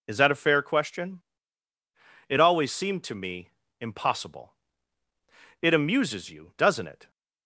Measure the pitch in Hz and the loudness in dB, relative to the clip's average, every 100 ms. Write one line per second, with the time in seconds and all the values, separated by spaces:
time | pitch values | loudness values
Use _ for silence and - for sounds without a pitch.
0 | - 107 143 139 156 143 - 156 151 - | -8 2 2 4 2 2 2 -2 -2 -8
1 | 180 185 _ _ _ _ _ _ _ _ | -10 -12 _ _ _ _ _ _ _ _
2 | _ - _ 135 165 170 139 - 196 185 | _ -20 _ 4 6 6 0 -2 -4 -6
3 | - 104 92 90 90 _ _ _ 117 104 | -8 -8 -8 -10 -14 _ _ _ -12 -2
4 | 139 117 87 71 - _ _ _ _ _ | -2 -2 -8 -16 -20 _ _ _ _ _
5 | _ _ _ _ - _ 165 160 147 254 | _ _ _ _ -20 _ 2 2 2 0
6 | 185 104 - 78 80 - 175 135 82 - | -2 -6 -12 -18 -20 2 2 2 -10 -14
7 | - _ _ _ | -20 _ _ _